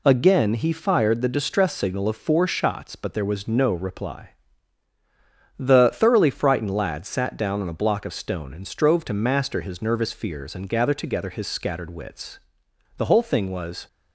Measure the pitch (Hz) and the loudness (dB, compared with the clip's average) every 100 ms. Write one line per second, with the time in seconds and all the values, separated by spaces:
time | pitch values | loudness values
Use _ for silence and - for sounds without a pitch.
0 | 143 127 165 190 107 110 160 156 - 165 | 4 6 6 4 2 0 -2 -2 0 2
1 | 107 117 123 131 - - 190 - 95 95 | 4 2 0 -2 -2 0 0 0 -4 0
2 | 98 - - 156 180 - 139 - - - | -2 -2 0 2 0 0 -2 -2 -14 -8
3 | 101 - 101 104 - 117 131 87 92 - | -6 -2 -2 -2 0 2 2 0 -4 -6
4 | 87 - - _ _ _ _ _ _ _ | -8 -8 -16 _ _ _ _ _ _ _
5 | _ _ _ _ _ - 131 131 123 - | _ _ _ _ _ -8 6 6 6 4
6 | 226 240 160 - 143 131 107 101 95 76 | 4 6 4 4 2 2 0 -2 -2 -4
7 | 95 - 127 - 104 101 92 82 107 101 | -6 -4 -4 -2 -2 -2 -4 0 0 0
8 | 95 - - 90 69 76 98 - 151 170 | -4 -10 -6 -6 -6 -12 -12 0 2 2
9 | - 104 117 139 135 92 90 87 110 113 | 0 -2 0 0 0 -4 -6 -4 -2 0
10 | 113 - 104 73 69 92 95 113 123 143 | -2 -4 -6 -6 -10 -10 -4 0 0 -2
11 | 147 101 92 113 101 - 98 85 85 85 | -2 -4 -4 -8 -8 -6 -6 -6 -8 -10
12 | 62 - - - _ _ _ _ _ - | -12 -14 -16 -18 _ _ _ _ _ -6
13 | 113 208 233 127 95 92 85 87 - _ | 2 2 2 -2 -2 -6 -6 -10 -16 _
14 | _ | _